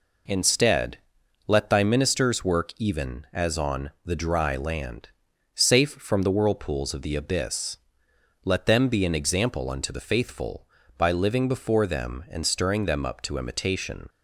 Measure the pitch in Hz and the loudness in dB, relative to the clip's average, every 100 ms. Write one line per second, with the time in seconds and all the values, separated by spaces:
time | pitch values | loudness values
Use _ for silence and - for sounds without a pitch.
0 | _ _ - 98 87 - 117 76 60 - | _ _ -4 0 0 4 4 4 0 -8
1 | _ _ _ _ - 107 - 104 101 123 | _ _ _ _ 2 2 4 4 4 4
2 | 135 - 127 113 92 85 - - 107 78 | 2 2 0 0 0 0 -2 -4 -2 -2
3 | 65 62 - - 85 78 73 67 69 _ | -4 -8 -8 -2 -2 0 -2 -2 -6 _
4 | 82 80 82 85 73 67 76 80 64 55 | -6 -4 0 0 0 -2 -4 -4 -6 -10
5 | - _ _ _ _ - - 123 143 - | -18 _ _ _ _ -2 4 4 4 -4
6 | - 101 95 98 107 98 - 71 71 69 | -2 2 2 4 2 0 -4 -4 -4 -6
7 | 76 73 71 90 58 - - - _ _ | -4 -4 -2 -2 -2 -6 -8 -10 _ _
8 | _ _ _ _ 95 92 - 117 131 113 | _ _ _ _ -2 0 4 4 4 2
9 | 90 80 73 87 123 - 65 65 - 69 | 0 0 0 0 0 -2 -6 -6 -6 -10
10 | - 110 120 - 60 50 _ _ _ - | -2 -2 -2 -6 -8 -8 _ _ _ 0
11 | 87 87 101 127 127 131 - 110 101 73 | 2 4 2 2 0 -2 0 2 2 -2
12 | 60 64 - 82 80 - 92 104 95 73 | -4 -10 -10 -4 -4 -2 0 0 0 -2
13 | 65 - - 71 60 - 95 92 - - | -4 -6 -8 -6 -6 -4 -2 -4 -6 -10
14 | - _ | -14 _